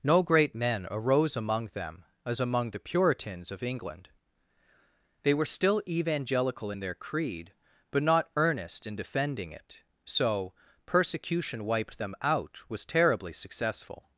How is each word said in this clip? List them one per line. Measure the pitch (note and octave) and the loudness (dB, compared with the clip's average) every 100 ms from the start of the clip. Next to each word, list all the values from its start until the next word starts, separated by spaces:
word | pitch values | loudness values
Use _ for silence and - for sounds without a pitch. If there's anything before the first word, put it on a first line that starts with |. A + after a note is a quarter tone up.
No | C#3 F3 | 6 4
great | E3+ D#3+ D3+ | 6 6 4
men | A#2 A#2+ A2 F#2 | 2 0 0 -2
arose | G#2+ A#2 C#3 D#3 C3 | -2 4 4 4 0
among | G#2+ A2 A2+ | 0 -2 -2
them, | G2+ E2+ E2 _ _ | -6 -6 -10 _ _
as | - A#2+ | -4 0
among | B2 B2 A#2 | 2 2 0
the | G2+ | -6
Puritans | - F3 F#3 C3+ G#2+ F2+ F2 | -2 4 4 2 -4 -10 -10
of | G2 | -6
England. | A#2+ B2+ F2+ E2 F#2 _ _ _ _ _ _ _ _ _ _ _ | -4 -4 -6 -10 -18 _ _ _ _ _ _ _ _ _ _ _
They | C#3+ | 0
were | C#3+ | 2
still | D3+ - F#3 G#3 F#3+ | 2 2 4 2 0
evangelical | E3 D#3+ D3+ B2+ B2+ B2+ - G#2 | -2 0 -2 0 0 0 -2 -6
in | G2 | -4
their | F#2+ | -6
creed, | F2 - D3+ D3+ E2+ E2+ _ _ _ _ | -6 -6 -4 -4 -6 -12 _ _ _ _
but | C#3 | 0
not | D3+ E3 - - | 4 2 2 0
earnest | E3 C3+ E2 - A2 | 0 0 -6 -8 -8
in | |
defending | G#2+ - C3+ C#3+ C3 E2+ | -8 -4 -2 -2 -4 -8
it; | D2 _ - _ _ | -12 _ -20 _ _
so | - - B2 G#2 F#2+ _ _ _ - | -4 0 0 0 -4 _ _ _ 0
persecution | F3 F3 D#3 - E3+ - A#2 | 2 2 -2 -2 -4 -2 -6
wiped | G#2 A2+ A2 - | -2 -2 -2 -6
them | G2+ F#2+ | -8 -4
out | C#3 D3+ D#2+ - - | -2 0 -2 -16 -10
was | A2 | -10
terribly | - E3 E3+ A2 F2+ | -2 2 4 2 -4
successful. | - - - A2+ - - - _ | -6 -6 -2 -2 -4 -10 -16 _